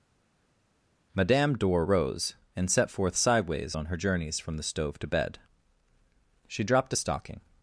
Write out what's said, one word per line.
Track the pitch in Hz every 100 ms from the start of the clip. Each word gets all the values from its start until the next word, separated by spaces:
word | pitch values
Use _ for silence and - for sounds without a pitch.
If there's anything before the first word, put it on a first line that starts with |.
| _ _ _ _ _ _ _ _ _ _ _
Madame | - 90 131 147 110
Dor | 98 87
rose, | 82 95 69 - - - _
and | - 90
set | - 113
forth | - 92 -
sideways | - 117 85 76 -
on | 78 78
her | 87
journeys | 98 90 78 -
from | - 78
the |
stove | - - 76 -
to | 76
bed. | 82 - - _ _ _ _ _ _ _ _ _ _ _
She | -
dropped | 107 127 -
a |
stocking. | - - 73 - - _ _